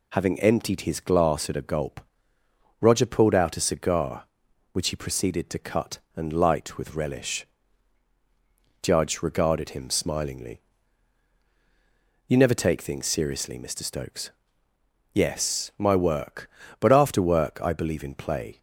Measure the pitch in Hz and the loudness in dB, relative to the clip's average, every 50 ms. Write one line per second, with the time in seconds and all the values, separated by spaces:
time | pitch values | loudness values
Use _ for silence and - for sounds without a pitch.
0 | _ _ - 95 90 95 87 - - 107 117 107 - - 98 - - 85 76 - | _ _ -4 0 0 0 0 4 4 4 4 4 0 -2 -6 -4 -4 -6 -6 -4
1 | _ - 90 87 82 80 76 76 - - 76 73 65 - 82 76 69 - _ - | _ 2 4 4 4 4 2 -2 -4 -6 -6 -6 -4 -4 -4 -4 -4 -4 _ -16
2 | _ _ _ _ _ _ _ _ _ _ _ _ _ _ _ _ - 113 117 - | _ _ _ _ _ _ _ _ _ _ _ _ _ _ _ _ 6 6 6 6
3 | 127 - - - 110 107 98 95 85 78 - 82 - - 87 71 - 92 87 85 | 2 0 4 4 4 6 6 4 2 2 -2 -4 -4 -4 -4 -2 -2 0 0 0
4 | 73 65 62 - - _ _ _ _ _ _ _ _ _ _ 95 - - - - | 0 -2 -6 -12 -16 _ _ _ _ _ _ _ _ _ _ -4 -4 -4 -6 -6
5 | - - - - - 92 85 90 80 _ - 80 _ - - 80 - - - - | -8 -6 -4 -2 -2 -2 -2 -4 -6 _ -8 -10 _ -4 -4 -4 -4 -4 -12 -16
6 | _ _ _ 82 82 78 78 82 87 85 78 - _ - - - - - - 78 | _ _ _ -8 -6 -4 2 4 4 4 4 2 _ -12 -12 -12 -12 -8 -6 -6
7 | 76 71 67 62 - - - - - _ _ _ _ _ _ _ _ _ _ _ | -4 -4 -6 -8 -8 -8 -8 -8 -10 _ _ _ _ _ _ _ _ _ _ _
8 | _ _ _ _ _ _ _ _ _ _ _ _ _ _ _ _ - - 90 82 | _ _ _ _ _ _ _ _ _ _ _ _ _ _ _ _ 0 2 2 2
9 | 78 73 - - - 80 - - 85 80 80 76 76 - - 69 65 64 - - | 2 0 -4 -4 -4 -4 0 0 2 2 0 0 -2 -8 -10 -12 -8 -4 -6 -4
10 | - 85 76 76 76 69 65 64 60 58 57 - _ _ _ _ _ _ _ _ | -4 -4 -4 -4 -4 -6 -8 -12 -14 -14 -16 -16 _ _ _ _ _ _ _ _
11 | _ _ _ _ _ _ _ _ _ _ _ _ _ _ _ _ _ _ _ _ | _ _ _ _ _ _ _ _ _ _ _ _ _ _ _ _ _ _ _ _
12 | _ _ _ _ _ _ 127 127 131 120 120 - - 92 80 - - - 71 69 | _ _ _ _ _ _ 6 6 6 6 4 2 2 0 0 0 -4 -8 -8 -6
13 | - - - - 78 71 69 67 - - 62 62 62 64 - - - - - 69 | -4 -4 -2 -2 -2 -2 -4 -6 -8 -8 -10 -12 -10 -12 -10 -10 -10 -8 -8 -8
14 | 62 - _ - - - _ _ _ _ _ _ _ _ _ _ _ _ _ _ | -10 -10 _ -12 -14 -14 _ _ _ _ _ _ _ _ _ _ _ _ _ _
15 | _ _ _ 104 87 71 73 - - - - - - - _ - 101 101 98 92 | _ _ _ 2 2 2 0 -4 -4 -4 -4 -6 -8 -10 _ 0 2 2 4 4
16 | 90 85 78 71 - - _ - - _ _ - - - - _ - 110 131 139 | 2 0 0 -2 -6 -10 _ -18 -18 _ _ -20 -20 -20 -6 _ 4 6 8 6
17 | 147 139 - - 92 85 85 82 76 - _ - - 85 82 - 82 80 80 73 | 6 4 2 0 2 4 4 2 2 0 _ -4 -4 -4 -2 -2 -2 -4 -4 -6
18 | 71 69 67 - - - 78 64 55 55 - _ | -8 -10 -12 -10 -6 -6 -4 -4 -6 -10 -14 _